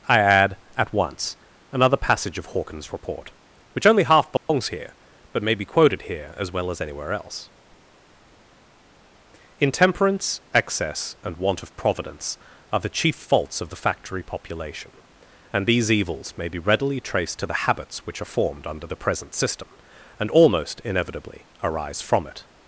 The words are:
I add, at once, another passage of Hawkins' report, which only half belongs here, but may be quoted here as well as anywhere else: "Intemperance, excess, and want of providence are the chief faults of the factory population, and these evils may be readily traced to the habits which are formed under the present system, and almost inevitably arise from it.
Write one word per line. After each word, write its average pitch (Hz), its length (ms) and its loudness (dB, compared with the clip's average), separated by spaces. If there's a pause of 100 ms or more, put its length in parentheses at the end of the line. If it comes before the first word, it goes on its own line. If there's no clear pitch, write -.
I 120 120 8
add, 98 380 6 (180)
at 123 180 0
once, 90 440 -2 (360)
another 131 240 4
passage - 420 0
of - 80 -10
Hawkins' 78 460 -6
report, - 400 -10 (400)
which - 140 0
only 214 180 6
half 156 260 4
belongs - 380 -2
here, - 260 -10 (380)
but 104 100 -2
may 110 120 0
be 101 100 -6
quoted - 380 4
here 76 340 -10
as 87 160 -6
well 90 180 -2
as 85 100 -6
anywhere 73 300 -8
else: - 400 -8 (2000)
"Intemperance, 190 840 2 (140)
excess, - 680 -2
and 87 140 -8
want 92 280 -2
of - 120 -16
providence - 640 -4 (340)
are 107 80 0
the 98 100 -2
chief - 280 0
faults - 440 0
of 85 100 -8
the 90 60 -12
factory 95 460 -4
population, - 680 -10 (600)
and 98 140 2
these 117 240 4
evils 90 460 0
may 85 100 -6
be 87 120 -6
readily 120 420 2
traced - 400 -4
to 101 60 -4
the 82 200 -4
habits - 400 -4
which - 140 -12
are - 140 -10
formed 76 320 -2
under 78 200 -10
the - 80 -6
present - 400 -4
system, - 420 -4 (400)
and 107 140 -4
almost 120 500 4
inevitably 90 680 -6 (120)
arise 80 400 -2
from 98 240 0
it. - 220 -16 (220)